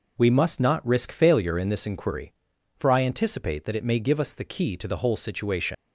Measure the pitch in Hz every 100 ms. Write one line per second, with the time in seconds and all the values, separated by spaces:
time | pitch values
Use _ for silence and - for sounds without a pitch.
0 | _ - 120 127 156 - 123 156 120 120
1 | - - 165 143 85 85 95 104 107 95
2 | - 69 71 _ _ _ _ _ 139 131
3 | 131 127 220 - - 76 - 107 117 120
4 | 107 147 143 - - - 156 90 98 87
5 | 123 107 - 95 101 92 - - _